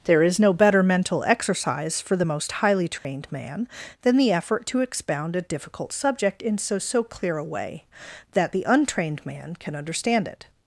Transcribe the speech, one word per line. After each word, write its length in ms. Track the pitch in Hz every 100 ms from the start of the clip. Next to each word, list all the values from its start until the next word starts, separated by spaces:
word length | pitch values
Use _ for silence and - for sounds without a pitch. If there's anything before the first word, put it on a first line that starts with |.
There 180 | - 160
is 160 | 170 180
no 120 | 208
better 300 | 175 208 196
mental 420 | 185 185 185 160 -
exercise 720 | 233 - 180 - 131 160 -
for 140 | -
the 100 | 185
most 280 | 170 151 -
highly 340 | - 208 196 170
trained 400 | - 139 135 -
man 380 | 151 135 147 240 - - -
than 140 | 247 254
the 160 | 254
effort 340 | 170 - - -
to 120 | 254
expound 560 | 254 - - 143 160 180
a 60 |
difficult 500 | 175 147 - - 135
subject 500 | - 277 262 196 -
in 160 | 226 208
so 200 | - 196
so 260 | - 240
clear 320 | 226 - 180 156
a 80 |
way 400 | 160 135 101 160 _ - - - _
that 220 | 196 165
the 120 | 190
untrained 600 | - 262 285 - 160 147 139
man 300 | 143 143 170
can 180 | -
understand 540 | 147 151 160 - 233 139
it. 200 | - - _